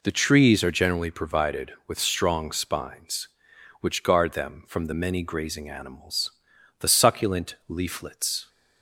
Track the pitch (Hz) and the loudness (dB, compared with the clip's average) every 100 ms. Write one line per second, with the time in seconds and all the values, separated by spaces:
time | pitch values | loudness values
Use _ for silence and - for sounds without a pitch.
0 | 104 - - 143 131 104 90 80 90 87 | -2 -2 4 8 8 6 4 2 2 2
1 | 85 - 80 78 76 69 64 - - 85 | -4 -6 -2 0 0 -2 -10 -14 -12 -4
2 | - - 90 82 78 - - 76 65 - | -4 0 0 0 -4 -6 -4 -4 -6 -16
3 | - - - _ _ - - - 87 - | -10 -10 -10 _ _ -20 -20 -8 -6 -2
4 | - 90 85 78 69 76 - 90 82 80 | 2 4 4 -2 -8 -10 -10 -6 -4 -2
5 | 92 92 85 82 78 78 73 69 69 67 | -2 -2 -4 -6 -6 -8 -10 -14 -14 -18
6 | - - - _ _ _ _ _ - - | -8 -6 -6 _ _ _ _ _ 0 6
7 | 120 - 104 92 85 - - 85 90 - | 4 4 -2 -2 -4 -12 -10 -6 -6 -6
8 | 80 - - - - _ _ _ | -14 -8 -6 -6 -10 _ _ _